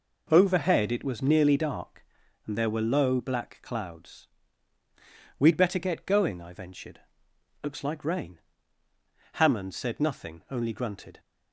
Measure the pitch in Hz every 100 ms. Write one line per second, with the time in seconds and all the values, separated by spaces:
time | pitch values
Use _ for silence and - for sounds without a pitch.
0 | _ _ _ 165 196 175 139 156 104 120
1 | 135 113 131 156 147 143 151 101 - -
2 | _ _ _ _ - 107 113 110 110 143
3 | 135 127 127 127 - - - 117 92 82
4 | - - _ _ _ _ _ _ _ _
5 | - - - _ 147 151 180 180 185 170
6 | - 202 165 87 87 87 92 92 87 -
7 | _ _ _ _ _ _ 147 143 143 156
8 | 147 180 87 87 _ _ _ _ _ _
9 | _ _ _ - 160 113 95 - 127 -
10 | 147 - 85 82 _ 131 117 110 117 98
11 | - 90 _ _ _